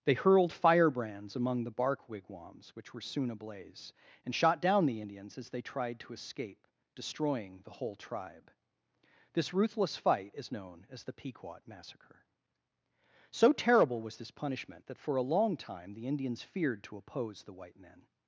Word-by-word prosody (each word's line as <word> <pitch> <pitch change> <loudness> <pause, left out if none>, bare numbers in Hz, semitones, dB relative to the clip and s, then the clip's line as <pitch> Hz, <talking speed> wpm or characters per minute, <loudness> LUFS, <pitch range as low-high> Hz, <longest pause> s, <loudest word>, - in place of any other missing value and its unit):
They 140 - +5
hurled 185 +4 +6
firebrands 125 - +4
among 125 -1 0
the 120 - -7
bark 125 +3 -1
wigwams, 100 -5 -14
which - - -16
were - - -11
soon 135 -4 -3
ablaze, 110 -3 -13 0.3
and 125 - -6
shot 165 +5 +4
down 190 -2 +5
the 115 -5 -3
Indians 100 0 -13
as 130 - -11
they 125 - -6
tried 120 -2 -6
to - - -13
escape, - - -10 0.3
destroying 115 -12 -4
the - - -17
whole - - -6
tribe. - - -11 0.8
This 165 0 -1
ruthless 205 -1 +1
fight 100 +1 +1
is 140 - -10
known 95 -1 -12
as 130 -2 -14
the - - -10
Pequot 135 -4 -12
Massacre. - - -19 1.1
So 230 +3 +7
terrible 230 - +5
was 110 0 -10
this 115 -1 -12
punishment 135 -4 -7
that 130 - -11
for 145 -3 -3
a - - +3
long 180 - +2
time 100 - -12
the 115 +4 -10
Indians 135 -4 -3
feared 135 - -3
to 105 - -13
oppose 110 -1 -8
the - - -16
white - - -17
men. - - -24
125 Hz, 170 wpm, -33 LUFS, 110-155 Hz, 1.1 s, So